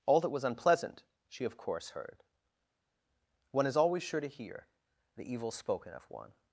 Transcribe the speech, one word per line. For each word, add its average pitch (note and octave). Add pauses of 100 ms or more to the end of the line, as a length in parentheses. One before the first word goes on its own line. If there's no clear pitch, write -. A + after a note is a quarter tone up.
All C#3+
that E3
was C3
unpleasant C3+ (260)
she -
of A2+
course -
heard. - (1300)
One C#3
is C3+
always E3+
sure D#3
to C#3+
hear - (500)
the A2+
evil A#2
spoken F2+
of -
one. G#1+ (220)